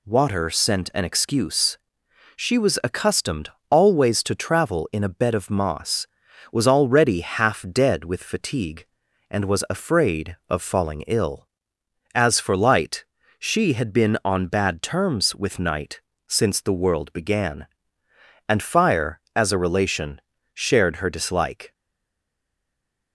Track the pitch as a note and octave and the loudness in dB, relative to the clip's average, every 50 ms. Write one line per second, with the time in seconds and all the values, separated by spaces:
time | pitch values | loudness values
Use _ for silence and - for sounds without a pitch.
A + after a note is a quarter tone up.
0 | _ G2+ G#2 B2+ C#3+ C#3 G2+ F2 E2 D#2+ - - - - G#2 F#2+ F2 - - - | _ 2 2 2 2 2 0 -2 -2 -2 -2 -2 0 0 0 -2 -2 -4 -4 -4
1 | F#2 E2 - - - - C#3+ C3+ F#2+ D#2 - - - - - _ _ _ _ _ | -4 -2 -2 -4 -2 -2 -2 -2 -2 -2 -2 -2 -2 -2 -2 _ _ _ _ _
2 | _ _ _ _ _ - _ - - - A#3+ B3 G#3+ G3 - - - - - - | _ _ _ _ _ -20 _ -10 -4 0 0 2 2 2 0 0 -4 -4 -4 0
3 | - - - - - - E2 D2+ D2+ - _ _ _ _ C#3+ D#3 F#3+ G#3+ F#3+ D3 | 0 0 0 0 -2 -2 -6 -6 -6 -10 _ _ _ _ 4 6 6 6 6 6
4 | C3+ A#2+ A2 - - - A2 - - - E3 E3 E3 - F#2+ D#2+ D#2+ - - G#2 | 4 4 2 0 -2 -2 -4 -4 -2 0 0 0 0 0 -2 -4 -4 -2 -2 -2
5 | G2+ G2 F2 _ B2 A#2+ A2+ G#2 - - G#2+ G2+ G2 F#2+ D#2 D2 - - - - | -2 -2 0 _ 0 0 0 -2 -2 -2 -2 0 0 0 -2 -4 -6 -6 -6 -6
6 | - _ _ _ _ _ - - - - - A#2 G#2+ B2+ C3 C#3+ D3 B2 B2 D3 | -6 _ _ _ _ _ -20 -20 -20 -4 -2 2 4 4 6 4 4 4 6 4
7 | D#3+ C3+ F#2+ E2+ E2 - - - A2+ A2 G#2 - - F#2+ F2 B2+ C3+ C3+ G2 D2+ | 4 4 2 -2 -4 -6 -2 0 0 0 0 -2 -10 -2 2 2 4 4 2 0
8 | D#2 E2 F2+ - - - - A2+ - - - C3+ G2 D#2 D#2 E2 - _ _ _ | -2 -6 -6 -6 -6 -8 -8 -8 -6 -6 -6 -4 -4 -6 -8 -14 -20 _ _ _
9 | _ _ _ _ _ _ - G#2 G2+ F#2+ G2+ F#2+ - - F#2 - - - D#3+ E3+ | _ _ _ _ _ _ -4 -4 0 0 0 -2 -2 -4 -8 -10 -4 0 2 2
10 | D#3 G#2 E2 D#2 E2 F2+ F2 _ _ _ - F2 - - - F#2+ F2 D#2 D2+ D2 | 2 2 0 -2 -6 -10 -14 _ _ _ -4 -4 -2 0 0 0 0 0 -4 -8
11 | - - A2 A#2 F#2+ D2 C#2 - _ _ _ _ _ _ _ _ _ _ _ _ | -6 -2 -2 0 0 -2 -4 -8 _ _ _ _ _ _ _ _ _ _ _ _
12 | _ _ - A#2+ A#2+ A#2+ A2 - - - G2+ F#2 G#2 B2+ C3 F#2 D2+ - - - | _ _ 0 2 2 2 2 0 0 0 0 4 4 4 4 4 2 -2 -8 -14
13 | - _ _ _ _ _ _ _ - - - G#3+ A3+ F3 B2 G#2+ B2+ A2 F#2+ A#2 | -14 _ _ _ _ _ _ _ -8 -4 0 0 2 2 0 0 -4 0 2 2
14 | A2 G#2 A2 - _ G2 F#2+ F#2 F#2 E2+ - G#2 G2+ F#2+ E2 E2 - - - F3+ | 2 2 2 0 _ 0 0 0 -2 -2 0 0 0 0 -2 -4 -8 -6 -4 -2
15 | G3 F#3+ C#3 G2 - - - F#2+ G2+ F#2+ - - F2+ E2+ D2+ D2+ C#2+ - - - | -2 0 0 0 -2 -2 -2 -2 -6 -6 -4 -2 -2 -2 -2 -4 -8 -12 -16 -20
16 | _ _ _ _ _ _ - - A#2+ G2+ F#2+ - _ G#2+ F#2+ F2 F2+ F#2 E2+ D2+ | _ _ _ _ _ _ -2 0 0 0 0 -2 _ -2 -2 0 2 0 0 0
17 | D2+ - _ F2+ D#2+ G2+ G#2 G#2 G2+ E2 C#2+ D#2 - _ _ _ _ _ _ _ | -4 -6 _ -10 -4 -2 -2 -2 -2 -4 -6 -10 -16 _ _ _ _ _ _ _
18 | _ _ _ _ - - _ _ _ - G#2+ G#2+ - - - E3+ F3+ E3+ G#2+ E2 | _ _ _ _ -20 -20 _ _ _ -2 -2 -2 -2 0 2 2 4 4 2 2
19 | D2+ D2+ D#2+ _ _ _ _ A2+ A2 F#2+ G#2 F2+ F2 F2 E2+ F#2+ G2 F2+ - - | 0 -2 -6 _ _ _ _ 0 0 2 2 0 0 2 2 2 2 0 -2 -6
20 | D#2+ D2 C#2+ - _ _ _ _ _ _ _ - - - C#3 A#2 F#2+ E2+ D#2+ - | -6 -8 -10 -14 _ _ _ _ _ _ _ -8 -2 2 4 4 4 4 0 -2
21 | G2 F2+ D#2 E2 - - F#2 F2 D#2+ C#2 C2 _ - - _ _ _ _ _ _ | -4 -4 -4 -4 -6 -2 0 0 0 -2 -4 _ -18 -20 _ _ _ _ _ _
22 | _ _ _ _ _ _ _ _ _ _ _ _ _ _ _ _ _ _ _ _ | _ _ _ _ _ _ _ _ _ _ _ _ _ _ _ _ _ _ _ _
23 | _ _ | _ _